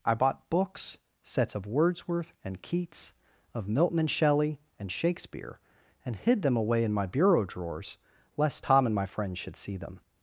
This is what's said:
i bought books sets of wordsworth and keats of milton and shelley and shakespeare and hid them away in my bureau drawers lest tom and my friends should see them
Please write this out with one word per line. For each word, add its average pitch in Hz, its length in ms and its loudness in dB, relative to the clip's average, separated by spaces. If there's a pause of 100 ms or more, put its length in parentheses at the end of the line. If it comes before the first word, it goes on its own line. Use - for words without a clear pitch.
i 117 80 2
bought 127 360 0
books - 480 -2 (260)
sets - 320 0
of 98 100 -4
wordsworth 170 680 -2 (100)
and 190 180 -6
keats - 520 -4 (400)
of 104 140 -6
milton 151 320 2
and 160 100 0
shelley 151 500 2 (200)
and 98 120 -8
shakespeare - 680 -4 (460)
and 120 100 -4
hid 226 260 2
them 135 160 4
away 117 260 2
in 107 100 2
my 101 120 2
bureau 131 400 4
drawers 85 520 -8 (400)
lest 147 260 0
tom 135 240 6
and 110 100 2
my 98 100 0
friends 95 340 -4
should - 180 -10
see 98 200 -6
them 90 220 -10 (240)